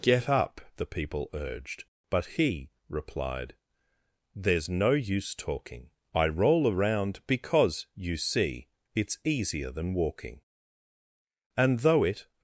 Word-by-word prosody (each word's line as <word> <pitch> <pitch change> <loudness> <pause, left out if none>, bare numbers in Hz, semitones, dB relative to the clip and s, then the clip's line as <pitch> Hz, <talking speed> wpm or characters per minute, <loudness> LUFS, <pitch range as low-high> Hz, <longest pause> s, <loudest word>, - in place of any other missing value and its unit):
"Get 125 0 +4
up!" 135 -2 +2 0.2
the - - -4
people 75 -1 -5
urged, - - -8 0.3
but - - +1
he 110 - 0 0.2
Replied, 65 -1 -6 0.8
"There's 85 -5 +2
no 90 +5 +3
use 100 -9 0
talking; 60 0 -8 0.2
I 80 -1 +5
roll 115 - +4
around 100 -1 +1
because, 130 -2 +3
you 85 -4 -5
see, - - 0 0.3
It's 105 -2 +1
easier 100 - 0
than 85 +7 -4
walking." 90 -2 -3 1.2
And 130 -2 +4
though 160 +1 +6
it - - -3
95 Hz, 120 wpm, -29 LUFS, 80-125 Hz, 1.2 s, though